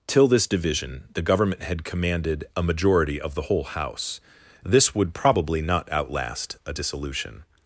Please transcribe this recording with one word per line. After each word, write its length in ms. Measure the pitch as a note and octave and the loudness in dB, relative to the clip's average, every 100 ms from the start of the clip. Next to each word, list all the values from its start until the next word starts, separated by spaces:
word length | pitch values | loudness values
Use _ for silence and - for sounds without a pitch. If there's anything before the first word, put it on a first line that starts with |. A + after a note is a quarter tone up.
| - | 4
Till 200 | C3+ C3+ | 4 6
this 200 | A#2+ - | 6 2
division, 580 | F#2+ E2 D2+ B1+ C2 - | 0 0 -2 -6 -12 -10
the 80 | - | -4
Government 420 | E2 F#2+ G#2 F2+ | 0 2 2 0
had 200 | E2+ E2+ | -6 -6
commanded 640 | - F2 F2 E2+ D#2+ D2+ - | -6 -4 -2 -2 -2 -4 -6
a 80 | - | -2
majority 560 | E2+ D#2 G2 F2+ D2 C#2+ | -2 2 4 4 2 -2
of 160 | D2+ | -6
the 80 | D#2+ | -6
whole 220 | - F#2 | -2 -2
House. 580 | C#2+ D#2+ C#2 - - - _ _ - - | -2 -6 -6 -8 -10 -12 _ _ -20 -14
This 320 | - B2 - | 2 4 4
would 180 | G#2+ F2+ | 2 0
probably 480 | - C#3+ A2 D#2+ D#2+ | 2 4 4 0 -2
not 300 | D#2 F2 - | 0 -2 0
outlast 680 | D#2 C2+ C#2+ A#1+ - - - | -4 -2 -4 -4 -8 -10 -10
a 80 | - | -10
dissolution. 720 | D2 - C#2+ C#2+ C2+ - G#1 - _ | -6 -6 -6 -6 -6 -8 -14 -20 _